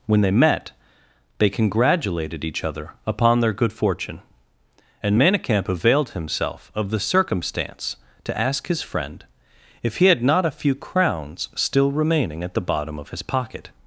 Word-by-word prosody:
When 105 -1 +4
they 95 -2 +3
met, - - +3 0.7
they 105 - +4
congratulated 100 - 0
each 80 -2 -4
other 75 0 -6
upon 120 +1 +3
their 115 -2 +2
good 110 +1 0
fortune, 105 -5 -3 0.8
and 105 +3 +2
Manicamp 130 - +3
availed 115 - +2
himself 80 -5 -5
of 105 -2 -3
the 110 -1 -1
circumstance 185 - -1 0.3
to - - -4
ask 140 +1 -1
his 175 -3 -1
friend 75 -4 -6 0.6
if 120 -2 -3
he 185 - +6
had 180 -10 +6
not 150 +8 +4
a 165 - +2
few 140 0 0
crowns 90 - -2
still 140 0 +2
remaining 145 - 0
at 90 +1 -6
the - - +1
bottom 75 -3 -3
of 75 0 -12
his 90 - -6
pocket. 130 0 -5
110 Hz, 160 wpm, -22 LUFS, 90-140 Hz, 0.8 s, he